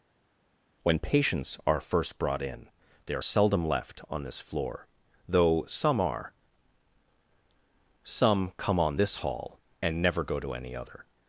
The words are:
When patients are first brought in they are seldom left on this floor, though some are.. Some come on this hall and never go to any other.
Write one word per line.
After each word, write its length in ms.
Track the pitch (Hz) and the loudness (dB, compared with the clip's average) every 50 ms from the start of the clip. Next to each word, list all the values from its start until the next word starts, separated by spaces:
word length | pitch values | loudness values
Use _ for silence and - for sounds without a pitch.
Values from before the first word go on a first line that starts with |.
| _ _ _ _ _ _ _ _ _ _ _ _ _ _ _ _ | _ _ _ _ _ _ _ _ _ _ _ _ _ _ _ _
When 160 | _ 85 82 80 | _ 2 2 2
patients 600 | - - - 147 143 - - 76 65 - - - _ | 2 2 2 2 2 2 -2 -2 -4 -6 -8 -2 _
are 140 | 76 78 71 | 0 0 0
first 380 | - - - 85 78 - - _ | 0 0 0 0 0 0 -4 _
brought 220 | 82 71 69 69 | -2 -2 -2 -2
in 300 | 69 65 62 - - - _ _ _ _ _ _ _ | -4 -6 -8 -10 -16 -20 _ _ _ _ _ _ _
they 100 | - 71 | -6 -4
are 80 | 65 | -2
seldom 460 | - - - 110 104 104 101 90 82 | 0 2 4 4 4 4 4 2 2
left 360 | 78 71 64 - - - - - _ | 0 0 -2 -2 -6 -16 -18 -12 _
on 100 | - 76 | -8 -8
this 200 | 69 64 - - | -6 -8 -10 -10
floor, 440 | - - - 76 67 62 57 - - _ _ _ _ _ _ _ _ | -10 -6 -6 -4 -4 -4 -6 -10 -16 _ _ _ _ _ _ _ _
though 380 | - 90 90 87 82 82 80 76 | 2 4 6 6 6 4 2 0
some 340 | - - - - 156 139 110 | -2 -2 0 2 2 2 2
are.. 340 | 92 78 60 57 - - _ _ _ _ _ _ _ _ _ _ _ _ _ _ _ _ _ _ _ _ _ _ _ _ _ _ _ _ _ _ _ _ _ _ _ | 0 0 -2 -4 -8 -12 _ _ _ _ _ _ _ _ _ _ _ _ _ _ _ _ _ _ _ _ _ _ _ _ _ _ _ _ _ _ _ _ _ _ _
Some 480 | - - - 131 113 104 98 95 90 - | -4 0 4 4 4 4 4 0 -2 -4
come 220 | - - - 95 87 | -4 -2 0 2 2
on 180 | 80 76 73 | 2 2 2
this 240 | 87 104 - - - | 0 0 0 0 -4
hall 420 | - 71 62 57 - - - _ _ _ _ _ | -4 -4 -4 -4 -8 -12 -14 _ _ _ _ _
and 200 | - 85 80 82 | -4 -2 0 2
never 240 | 87 90 82 85 78 | 2 2 2 0 -2
go 160 | - 76 71 | -2 -4 -4
to 140 | 67 69 64 | -4 -6 -8
any 200 | 62 64 62 62 | -8 -8 -10 -10
other. 300 | 60 62 - - - - _ _ _ _ | -10 -12 -12 -16 -20 -20 _ _ _ _